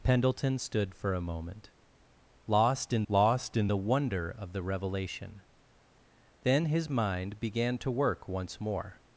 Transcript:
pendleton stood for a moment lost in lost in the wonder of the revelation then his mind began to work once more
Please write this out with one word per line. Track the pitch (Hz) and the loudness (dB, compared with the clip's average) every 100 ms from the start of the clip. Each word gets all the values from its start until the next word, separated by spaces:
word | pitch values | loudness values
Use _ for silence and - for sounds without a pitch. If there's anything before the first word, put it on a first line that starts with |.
pendleton | - 127 131 127 135 131 | 4 4 4 2 -2 -2
stood | - 107 98 | -2 -2 -2
for | - 101 | -2 -2
a | 92 | -2
moment | 85 82 82 101 - _ _ _ _ _ _ - - | -2 -4 -6 -12 -18 _ _ _ _ _ _ -16 2
lost | 107 117 131 - | 4 4 2 -2
in | 117 104 | -2 2
lost | 98 107 123 - | 4 4 2 0
in | 113 104 | 0 2
the | 101 | 0
wonder | 101 131 139 95 85 92 | 2 0 0 -2 -4 -8
of | 95 | -8
the | 95 | -6
revelation | 90 95 95 98 95 - 95 98 - _ _ _ _ _ _ _ _ _ | -4 -4 -2 -4 -4 -8 -12 -16 -20 _ _ _ _ _ _ _ _ _
then | 127 139 | 2 2
his | 165 165 156 | 2 0 0
mind | 131 104 92 95 110 | 0 0 0 -4 -4
began | 113 110 120 123 | -4 0 0 0
to | 135 | -2
work | 123 139 87 - | 0 0 -2 -4
once | 95 90 - | -4 -4 -6
more | 107 95 95 - - | -4 -4 -6 -14 -20